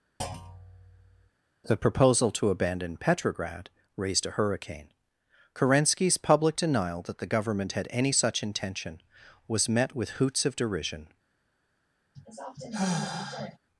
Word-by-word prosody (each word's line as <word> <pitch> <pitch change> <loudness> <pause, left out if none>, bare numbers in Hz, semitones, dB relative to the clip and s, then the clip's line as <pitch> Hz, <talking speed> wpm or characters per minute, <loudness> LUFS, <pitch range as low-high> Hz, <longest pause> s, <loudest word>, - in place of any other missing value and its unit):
The - - +1
proposal 130 -2 +5
to 105 - +1
abandon 90 -2 -3
Petrograd - - -2 0.3
raised 95 -2 +1
a - - -11
hurricane; 95 -8 -4 0.6
Kerensky's 145 +6 +5
public 155 -2 +3
denial 100 - 0
that - - -9
the - - -8
Government 105 -3 -1
had 95 -3 -5
any 130 +3 0
such 120 -4 +3
intention 105 -2 -6 0.5
was 110 0 +2
met 125 +4 +1
with 110 +2 -6
hoots 130 +2 +2
of 140 -3 -2
derision. 90 -9 -4
110 Hz, 105 wpm, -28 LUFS, 95-135 Hz, 0.6 s, proposal